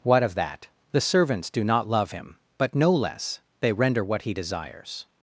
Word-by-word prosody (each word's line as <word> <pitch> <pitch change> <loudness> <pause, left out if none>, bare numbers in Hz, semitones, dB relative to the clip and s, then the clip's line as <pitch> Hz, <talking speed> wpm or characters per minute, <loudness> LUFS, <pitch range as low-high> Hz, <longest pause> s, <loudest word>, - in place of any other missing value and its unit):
What 125 0 +6
of 110 -7 -1
that? - - -4 0.2
The - - +3
servants 135 - +2
do 115 - -2
not 115 +1 +2
love 110 -3 0
him, - - -13 0.2
but 135 -1 0
no 155 +5 +5
less 175 -5 -1 0.2
they - - +3
render 125 -3 +2
what 105 +1 -2
he 110 - -4
desires. 85 -7 -8
115 Hz, 195 wpm, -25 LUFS, 100-130 Hz, 0.2 s, What